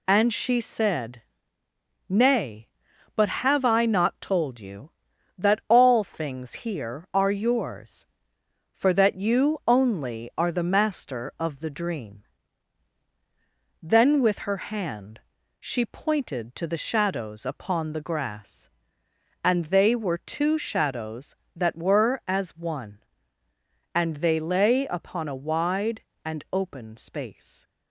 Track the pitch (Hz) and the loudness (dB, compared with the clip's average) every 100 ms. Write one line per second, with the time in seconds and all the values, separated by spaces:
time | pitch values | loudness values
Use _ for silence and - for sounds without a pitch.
0 | - 202 233 - - 247 - - 220 151 | 4 4 4 0 0 -2 -2 -2 0 0
1 | 117 - _ _ _ _ _ _ _ _ | -4 -12 _ _ _ _ _ _ _ _
2 | _ 196 254 262 131 107 - _ _ _ | _ 4 4 2 -2 -10 -18 _ _ _
3 | _ - 202 - 262 285 247 226 233 202 | _ 0 0 2 2 2 2 2 2 2
4 | 175 _ - 190 147 120 98 98 143 _ | 2 _ -2 0 0 -6 -10 -10 -14 _
5 | _ _ _ - 202 208 _ 240 254 240 | _ _ _ -2 0 0 _ 6 8 4
6 | 202 - 151 131 127 - 233 185 113 135 | 0 -6 -6 -4 -8 -8 -6 -4 -6 -8
7 | 175 196 196 202 226 240 143 98 107 - | -2 0 2 0 0 -2 -4 -8 -14 -18
8 | - _ _ _ _ _ _ _ 190 180 | -20 _ _ _ _ _ _ _ 2 4
9 | 196 - 202 240 285 311 - 254 262 190 | 4 2 2 4 4 2 4 4 4 2
10 | 131 113 117 - 175 165 170 196 214 180 | -2 -6 -6 -2 0 0 2 2 0 -4
11 | - 123 131 _ 160 135 156 139 170 165 | -8 -8 -8 _ -6 -4 -8 -4 -4 -4
12 | 107 101 _ _ _ _ _ _ _ _ | -8 -16 _ _ _ _ _ _ _ _
13 | _ _ _ _ _ _ _ _ 160 226 | _ _ _ _ _ _ _ _ 2 4
14 | 262 294 240 208 - 196 - 214 175 107 | 6 4 2 0 -4 -6 -4 -4 -4 -6
15 | 98 110 _ _ _ _ - - 233 - | -10 -18 _ _ _ _ -6 -2 -2 -4
16 | - 302 - 127 113 - 160 165 - 226 | -2 -2 -2 -6 -6 -6 -4 -4 0 0
17 | 208 143 110 107 131 - - 175 160 156 | 0 -2 -8 -6 -6 -6 -4 -2 -2 -6
18 | 151 160 123 104 - - - _ _ _ | -4 -4 -4 -8 -14 -18 -18 _ _ _
19 | _ _ _ _ 180 175 156 190 202 240 | _ _ _ _ 0 0 2 4 4 2
20 | 214 170 - - 302 311 - 190 147 127 | -2 -4 -4 -2 0 0 -2 0 -2 -2
21 | 110 113 - - _ 165 175 165 175 202 | -6 -8 -12 -20 _ -2 -2 0 2 4
22 | 226 262 - 190 185 165 170 147 107 104 | 2 -2 -2 -4 -4 -6 -6 -6 -8 -14
23 | _ _ _ _ _ _ _ _ _ 170 | _ _ _ _ _ _ _ _ _ -2
24 | 165 147 165 160 160 180 214 254 277 175 | 0 0 2 2 0 2 4 2 0 -6
25 | - 180 156 135 143 160 170 190 214 220 | -6 -6 -4 -6 -2 0 0 0 -2 -6
26 | _ _ 160 160 - 190 190 135 110 110 | _ _ -8 -8 -4 -4 -4 -8 -12 -12
27 | - 156 120 - - - _ _ _ | -10 -8 -8 -12 -20 -20 _ _ _